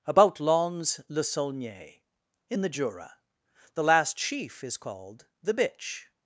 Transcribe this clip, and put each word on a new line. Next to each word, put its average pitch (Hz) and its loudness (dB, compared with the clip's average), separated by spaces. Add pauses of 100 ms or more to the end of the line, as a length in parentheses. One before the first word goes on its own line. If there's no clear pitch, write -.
About 180 6
Lons 165 0 (100)
le 151 -2
Saulnier, 135 -6 (480)
in 220 -2
the 190 0
Jura, 120 -6 (640)
the 165 -2
last 156 4
sheaf - -8
is 127 -8
called 101 -14 (160)
the 190 -2
Bitch. - -4 (200)